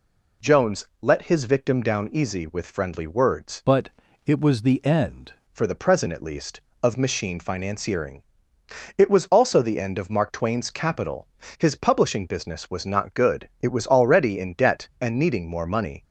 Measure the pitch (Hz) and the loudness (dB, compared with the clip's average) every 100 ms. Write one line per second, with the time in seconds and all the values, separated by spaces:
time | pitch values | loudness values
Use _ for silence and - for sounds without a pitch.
0 | _ _ _ _ 117 147 117 98 - _ | _ _ _ _ 4 4 4 -4 -12 _
1 | 117 165 - 170 120 135 - 131 113 104 | 2 2 2 0 2 0 2 0 0 -2
2 | 104 156 127 95 80 90 - - 92 85 | -2 -2 -2 -4 -6 -8 -8 -6 -6 -6
3 | 80 98 127 78 - - - 131 - _ | -6 0 0 0 -8 -4 2 2 0 _
4 | _ _ - 151 151 123 123 131 135 160 | _ _ -2 2 2 2 2 2 2 0
5 | 98 64 - - _ - 107 90 - 185 | 0 -6 -20 -20 _ -6 -4 -2 2 2
6 | 95 80 78 73 - - _ _ 123 117 | 0 -6 -8 -10 -12 -18 _ _ -2 0
7 | 131 - 101 87 - 92 95 107 - 92 | -4 -2 -6 -6 -6 -6 -6 -6 -4 -4
8 | 73 69 _ _ _ _ _ - - - | -6 -12 _ _ _ _ _ -20 -12 2
9 | 196 196 - 196 254 165 113 101 95 95 | 4 4 6 4 6 2 2 -2 -4 -6
10 | 95 107 104 - 117 120 120 - 160 160 | -2 -2 -2 -2 -2 -2 -6 -6 -4 -4
11 | 82 65 - _ - - 165 135 - 262 | -6 -8 -14 _ -20 0 0 2 0 2
12 | 151 110 90 90 - 80 - 90 98 101 | 2 0 -4 -6 -6 -10 -8 -8 -2 -2
13 | - - 123 73 - _ 123 117 - 131 | -2 2 2 2 -8 _ -4 -4 2 4
14 | 120 180 123 98 92 87 127 85 - _ | 6 4 2 -4 -8 0 2 0 -8 _
15 | 117 117 170 113 82 85 85 107 90 67 | -4 0 0 -2 -6 -6 -2 -2 -4 -10
16 | _ | _